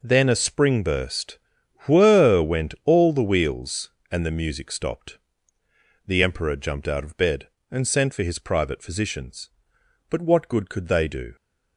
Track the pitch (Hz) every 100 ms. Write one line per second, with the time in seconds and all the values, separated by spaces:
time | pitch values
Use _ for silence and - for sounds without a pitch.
0 | 117 127 135 117 - - 143 123 82 69
1 | 65 - - - _ _ _ _ - 165
2 | 214 208 135 92 78 82 78 - - 170
3 | 170 143 104 95 78 62 65 - - _
4 | _ 90 82 80 80 73 - - 69 57
5 | - - _ _ _ _ _ _ _ _
6 | - 92 90 - 78 71 76 73 76 71
7 | 73 - 90 69 - _ _ 127 127 143
8 | 135 - 87 85 - 85 69 67 - 85
9 | 107 76 64 - - _ _ _ _ _
10 | _ 160 170 170 - 113 98 - 87 90
11 | 80 67 60 - _ _ _